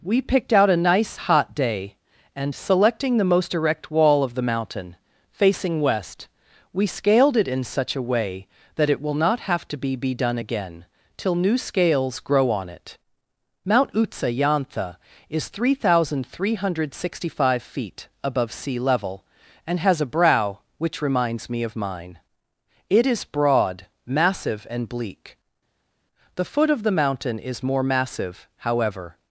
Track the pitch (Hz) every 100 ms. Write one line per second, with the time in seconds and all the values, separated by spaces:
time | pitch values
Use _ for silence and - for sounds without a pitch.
0 | 175 233 - 254 - 208 196 170 175 190
1 | 220 - - 156 - - 123 104 101 _
2 | _ _ _ - 139 - - 185 208 -
3 | 269 240 185 180 180 170 156 156 - 156
4 | 156 147 131 120 123 117 110 104 90 85
5 | _ _ _ _ 196 196 180 165 143 110
6 | - - - _ _ _ _ 180 208 -
7 | 202 220 285 233 156 131 123 - 127 135
8 | 120 120 104 92 - _ _ - 147 135
9 | 151 147 165 240 - 175 - 135 135 131
10 | 131 123 123 120 110 110 95 85 - _
11 | _ - 202 175 185 247 - - 175 143
12 | 131 - - 139 131 104 92 82 - -
13 | _ _ _ _ _ _ 185 226 277 208
14 | 220 - 131 120 143 151 131 - 92 87
15 | _ - _ 151 - - 247 277 202 170
16 | 160 139 127 - 202 208 190 160 156 -
17 | 180 - 165 - 131 127 - - 104 -
18 | - _ 135 123 120 - - 123 131 123
19 | 98 98 _ _ _ _ - 175 180 165
20 | 139 156 170 127 104 98 _ _ 160 -
21 | 143 131 120 117 - 120 117 110 101 90
22 | 90 85 _ _ _ _ _ _ _ 208
23 | 254 233 - 147 147 131 98 92 - _
24 | - 143 175 190 131 107 - 120 113 120
25 | 113 - - _ _ _ _ _ _ _
26 | _ _ _ - 180 - 302 277 208 185
27 | 143 131 131 113 131 123 131 135 135 131
28 | 131 - 92 87 - _ 120 120 110 95
29 | 87 - _